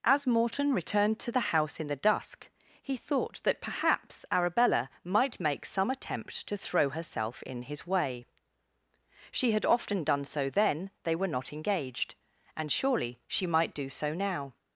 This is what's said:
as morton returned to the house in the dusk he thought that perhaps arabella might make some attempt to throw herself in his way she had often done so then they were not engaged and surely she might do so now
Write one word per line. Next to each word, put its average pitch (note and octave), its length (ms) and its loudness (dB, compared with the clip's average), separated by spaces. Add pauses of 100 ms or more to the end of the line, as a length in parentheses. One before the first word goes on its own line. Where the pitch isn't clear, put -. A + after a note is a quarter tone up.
as F#3 220 4
morton A#3+ 480 2
returned G#3+ 460 2
to - 120 0
the A#3 200 0
house D3+ 280 0
in D#3 80 -2
the C#3+ 80 0
dusk - 540 0 (320)
he C4+ 160 -4
thought - 460 -2
that - 180 0
perhaps - 680 -2
arabella F3 580 2 (140)
might A3 360 0
make D3+ 260 -2
some G3+ 260 0
attempt - 560 -6
to G3+ 100 -4
throw D#3 320 2
herself B2 540 -4
in B2 200 -8
his C#3+ 220 -8
way C#3+ 400 0 (1040)
she B3 200 2
had G#3+ 140 2
often - 380 2
done C#3+ 220 2
so C#3 240 0
then F#3 400 0 (140)
they E3 120 0
were F#3 120 -2
not C3 260 -4
engaged D#3 640 -4 (420)
and D3+ 140 -4
surely F#3 560 0
she - 180 -2
might E3 280 2
do C#3 140 -4
so D3+ 260 -2
now E3+ 400 -4 (220)